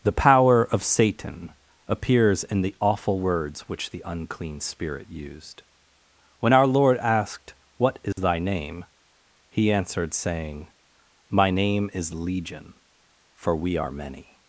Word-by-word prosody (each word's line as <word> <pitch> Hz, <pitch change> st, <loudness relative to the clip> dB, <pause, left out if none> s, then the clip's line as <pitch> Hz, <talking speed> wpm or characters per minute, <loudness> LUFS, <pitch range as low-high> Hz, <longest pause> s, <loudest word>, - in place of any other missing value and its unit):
The 105 Hz, -, +2 dB
power 130 Hz, -3 st, +7 dB
of -, -, -2 dB
Satan 110 Hz, -3 st, +1 dB, 0.3 s
appears 110 Hz, -7 st, +2 dB
in 100 Hz, -3 st, -2 dB
the 95 Hz, +1 st, -3 dB
awful 100 Hz, -1 st, 0 dB
words 85 Hz, -6 st, -3 dB
which -, -, -6 dB
the -, -, -12 dB
unclean 80 Hz, -2 st, -9 dB
spirit -, -, -6 dB
used, 75 Hz, -1 st, -15 dB, 0.8 s
when 115 Hz, +3 st, +4 dB
our 130 Hz, +1 st, +8 dB
Lord 135 Hz, -1 st, +4 dB
asked," 110 Hz, -3 st, -2 dB, 0.2 s
What -, -, +1 dB
is 100 Hz, -2 st, -6 dB
thy 85 Hz, -3 st, +1 dB
name?" 85 Hz, -2 st, -5 dB, 0.6 s
He 110 Hz, -1 st, +1 dB
answered, 90 Hz, -5 st, -2 dB
saying" 80 Hz, -2 st, -5 dB, 0.6 s
My 100 Hz, -1 st, +4 dB
name 100 Hz, +2 st, 0 dB
is 85 Hz, -3 st, -5 dB
Legion: 85 Hz, +1 st, -8 dB, 0.6 s
for 85 Hz, -2 st, -2 dB
we 90 Hz, +2 st, -3 dB
are 80 Hz, -4 st, -4 dB
many." 70 Hz, -1 st, -14 dB
95 Hz, 135 wpm, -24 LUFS, 80-105 Hz, 0.8 s, our